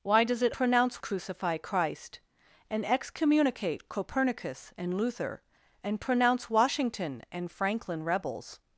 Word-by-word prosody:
Why 215 +3 +6
does 245 +1 -1
it 240 - +3
pronounce 245 -1 +3
crucify 185 -3 -3
Christ, 160 - -3 0.5
and 215 -1 -2
excommunicate 265 - +2
Copernicus 225 - -2
and 175 +1 -3
Luther, 235 +4 -3 0.4
and 210 +1 -2
pronounce 245 -1 +3
Washington 225 - +1
and 175 -1 -6
Franklin 195 -5 -2
rebels? 180 +3 -3
220 Hz, 115 wpm, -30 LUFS, 185-245 Hz, 0.5 s, Why